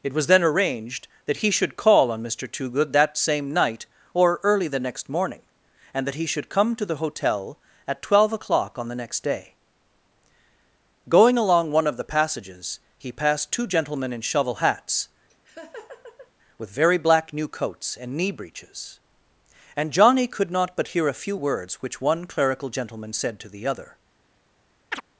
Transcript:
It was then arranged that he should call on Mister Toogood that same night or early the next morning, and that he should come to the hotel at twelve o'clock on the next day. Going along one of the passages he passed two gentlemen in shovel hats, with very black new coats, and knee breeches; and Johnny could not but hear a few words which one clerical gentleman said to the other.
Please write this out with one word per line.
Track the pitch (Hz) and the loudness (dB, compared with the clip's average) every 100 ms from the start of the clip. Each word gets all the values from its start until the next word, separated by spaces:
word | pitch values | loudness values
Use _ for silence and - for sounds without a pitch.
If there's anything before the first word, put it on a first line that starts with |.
It | 139 | -2
was | 139 139 | -2 4
then | 185 | 4
arranged | 170 156 185 120 113 131 - _ | 4 2 0 -2 -8 -12 -14 _
that | - 143 | -4 0
he | 214 | 0
should | - 165 | 2 0
call | - 220 190 127 | 2 6 8 6
on | 110 | 0
Mister | 113 - 127 | -6 -8 -8
Toogood | - 131 127 147 | -6 -4 0 2
that | 143 151 - | 4 4 2
same | - 147 139 | -2 -2 -2
night | 165 139 113 - _ _ | 0 0 -2 -14 _ _
or | 175 180 175 | 2 4 4
early | 202 208 165 | 2 2 0
the | 135 | -2
next | 127 - - | -4 -6 -6
morning, | 151 185 104 _ _ _ _ - | -4 -4 -6 _ _ _ _ -8
and | 135 131 | -4 -4
that | |
he | 139 | -4
should | 165 156 - | -4 -4 -2
come | 190 220 | 0 2
to | 233 | 0
the | 185 143 | -4 -2
hotel | 156 - 131 104 98 - _ _ - | -4 0 0 0 -4 -12 _ _ -8
at | 139 | -8
twelve | - 202 214 | 4 4 4
o'clock | 220 - 156 98 - | 0 0 0 0 -6
on | 117 | -8
the | |
next | 123 117 - | -8 -8 -6
day. | 147 113 - _ _ _ _ _ _ _ _ _ _ _ _ _ _ _ - | -4 -4 -8 _ _ _ _ _ _ _ _ _ _ _ _ _ _ _ 4
Going | 170 233 247 | 6 8 4
along | 202 170 165 | 4 2 4
one | 151 156 | 0 0
of | 120 | -4
the | |
passages | 120 151 156 - 95 90 87 - _ _ | -2 0 0 -4 -10 -14 -14 -14 _ _
he | 127 | -12
passed | - 151 147 - | -2 -2 0 -4
two | - 233 | -6 -2
gentlemen | 175 147 143 131 | -2 -2 -6 -6
in | 120 | -6
shovel | - 147 127 110 | -2 0 0 0
hats, | 160 - - - - _ _ _ _ 330 311 466 - - 466 - - _ _ _ | 0 0 -6 -6 -6 _ _ _ _ -20 -18 -18 -18 -20 -20 -20 -20 _ _ _
with | 107 | -10
very | 101 165 180 | 0 2 2
black | 160 160 - | 4 2 2
new | 147 151 | -8 -8
coats, | - 123 - - - | -4 -6 -6 -12 -10
and | 123 | -8
knee | 139 190 | -4 -4
breeches; | 135 90 - - - - - _ _ _ _ _ _ - | -4 -12 -14 -18 -16 -16 -18 _ _ _ _ _ _ -10
and | - 151 | -6 -2
Johnny | 147 220 262 247 | 6 6 6 0
could | - 180 | -2 -2
not | 185 180 - | 0 -2 -2
but | 151 | -2
hear | 170 151 | 0 0
a | 131 | -2
few | - | -6
words | 202 143 117 92 - | -2 -2 -2 -6 -10
which | 127 - | -10 -2
one | 139 165 175 | 0 0 -4
clerical | - 135 131 135 | 0 0 0 -4
gentleman | 131 117 113 110 | -6 -8 -10 -10
said | 107 123 107 | -4 -6 -6
to | 104 | -14
the | 101 123 | -6 -6
other. | 120 - - _ _ _ _ _ _ _ _ _ - _ | -6 -10 -20 _ _ _ _ _ _ _ _ _ -14 _